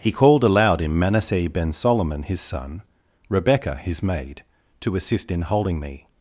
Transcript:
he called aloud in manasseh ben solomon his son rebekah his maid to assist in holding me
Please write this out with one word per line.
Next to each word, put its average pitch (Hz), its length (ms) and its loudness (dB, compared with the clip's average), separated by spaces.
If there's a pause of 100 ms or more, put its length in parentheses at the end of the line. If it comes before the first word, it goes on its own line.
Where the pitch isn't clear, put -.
he 113 100 0
called 139 320 6
aloud 98 380 4
in 78 160 0
manasseh 95 500 0
ben 80 260 -2
solomon 82 500 0
his 87 200 -4
son 73 420 -8 (460)
rebekah 95 460 0
his 82 260 -6
maid 73 420 -4 (360)
to 95 160 -4
assist - 380 -4
in 85 100 -2
holding 92 380 -2
me 71 280 -14 (140)